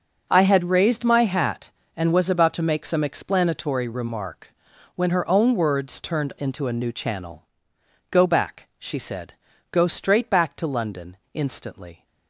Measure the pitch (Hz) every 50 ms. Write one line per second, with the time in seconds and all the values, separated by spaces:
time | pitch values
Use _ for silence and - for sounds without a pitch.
0 | _ _ _ _ _ _ - 180 196 190 202 185 175 175 185 180 190 226 240 -
1 | - 233 233 233 240 196 175 185 143 113 92 - - - _ _ _ _ _ -
2 | 165 165 165 180 175 175 180 165 170 160 - - 160 165 156 156 - - - 156
3 | 151 139 - - - - 196 185 175 175 160 - - 151 135 127 123 117 113 123
4 | 117 117 117 107 98 90 80 _ - - _ _ _ _ _ _ - _ _ -
5 | 180 175 170 185 - - 180 202 226 247 247 196 165 151 143 139 139 135 - -
6 | - - 170 156 147 139 - _ 143 135 131 - 143 123 120 117 123 120 117 -
7 | - - 107 95 90 85 85 82 _ _ _ _ _ _ _ _ _ _ _ _
8 | _ _ - 180 185 175 175 135 98 - _ - - _ _ _ - - - 135
9 | - - 107 90 85 - _ _ _ _ _ _ _ _ - 175 175 175 - -
10 | - - 196 233 233 _ - 180 170 156 _ - 170 151 135 120 113 107 95 95
11 | 85 87 90 _ _ _ _ 156 143 131 - - - 113 - - 92 87 85 _
12 | _ _ _ _ _